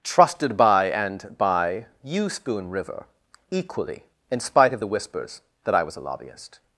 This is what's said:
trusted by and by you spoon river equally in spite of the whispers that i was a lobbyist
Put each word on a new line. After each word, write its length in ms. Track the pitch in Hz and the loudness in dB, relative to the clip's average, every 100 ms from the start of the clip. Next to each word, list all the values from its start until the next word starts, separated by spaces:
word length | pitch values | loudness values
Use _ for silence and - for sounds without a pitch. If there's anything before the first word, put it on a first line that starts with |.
trusted 540 | - - - - 143 104 | 2 6 6 4 -4 4
by 280 | 113 95 | 6 6
and 500 | 95 95 101 98 101 - | 4 -2 -4 -6 -14 -2
by 480 | 98 90 87 95 - _ | 0 2 0 -4 -12 _
you 260 | 135 190 202 | -8 -6 -4
spoon 400 | - - 107 90 | -6 -6 -6 -4
river 360 | 92 - - - _ _ _ _ | -8 -8 -12 -16 _ _ _ _
equally 520 | 185 180 - 76 - _ _ _ | -6 -6 -6 -6 -10 _ _ _
in 80 | 123 | -8
spite 340 | - 147 131 | 0 4 4
of 80 | 120 | 2
the 80 | 104 | -6
whispers 540 | 104 - 76 64 - _ _ | -6 -6 -12 -12 -16 _ _
that 100 | - | -2
i 80 | 98 | 0
was 140 | 80 76 | -2 -8
a 40 | |
lobbyist 600 | 69 67 64 - - _ _ | -12 -12 -14 -20 -20 _ _